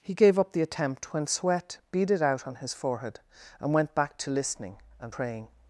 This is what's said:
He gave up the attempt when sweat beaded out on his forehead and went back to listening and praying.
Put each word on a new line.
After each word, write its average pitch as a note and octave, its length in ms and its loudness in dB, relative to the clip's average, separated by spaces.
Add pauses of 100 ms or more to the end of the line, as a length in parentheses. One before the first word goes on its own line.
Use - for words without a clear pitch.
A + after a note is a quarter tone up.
He F#3+ 120 -6
gave G3 240 8
up F#3 140 0
the E3 100 2
attempt C#3+ 500 -4
when D3+ 140 -2
sweat - 500 -2 (140)
beaded F#3 320 2
out C3+ 240 0
on C3 80 -10
his B2+ 180 -10
forehead B2 460 -4 (400)
and C#3+ 120 -2
went D3+ 220 2
back C#3+ 260 -2
to - 120 -6
listening A#2 500 -6 (160)
and A#2 160 -14
praying. A#2 380 -8 (220)